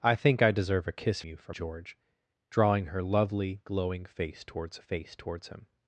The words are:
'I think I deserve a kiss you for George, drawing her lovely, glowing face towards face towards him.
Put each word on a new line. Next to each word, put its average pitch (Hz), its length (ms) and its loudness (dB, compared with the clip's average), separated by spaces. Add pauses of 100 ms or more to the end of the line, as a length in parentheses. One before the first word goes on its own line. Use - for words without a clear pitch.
'I 117 120 4
think 131 260 4
I 113 100 8
deserve 95 360 0
a - 60 -6
kiss - 320 -4
you 80 100 -12
for - 180 -16
George, 82 440 -10 (540)
drawing 104 360 4
her 92 160 -4
lovely, 98 600 2
glowing 92 420 -4
face - 380 -8
towards - 360 -10
face 82 360 -8
towards - 340 -12
him. - 180 -18 (220)